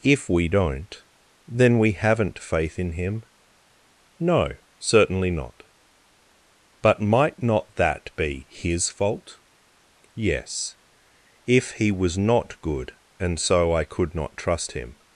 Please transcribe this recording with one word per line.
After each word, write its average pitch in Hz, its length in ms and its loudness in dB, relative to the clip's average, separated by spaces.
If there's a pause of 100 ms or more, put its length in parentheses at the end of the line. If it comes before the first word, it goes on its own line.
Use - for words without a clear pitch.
"If 139 260 2
we 85 180 2
don't, 82 560 -2 (440)
then 120 300 4
we 110 140 4
haven't 110 480 0
faith 82 400 -4
in 90 140 -4
him?" 95 300 -6 (960)
"No; 139 360 0 (240)
certainly 95 520 2
not." 69 320 -8 (1160)
"But 107 200 4
might 117 420 2
not 113 320 0
that 80 400 -2
be 71 340 -4
his 85 400 -2
fault?" - 500 -6 (760)
"Yes 82 600 -4 (720)
if 123 260 2
he 107 180 0
was 92 260 -2
not 107 440 0
good 71 320 -6 (260)
and 87 200 -2
so 87 340 2
I 80 100 0
could 80 320 -4
not 78 220 -6
trust - 340 -4
him. 60 280 -12 (160)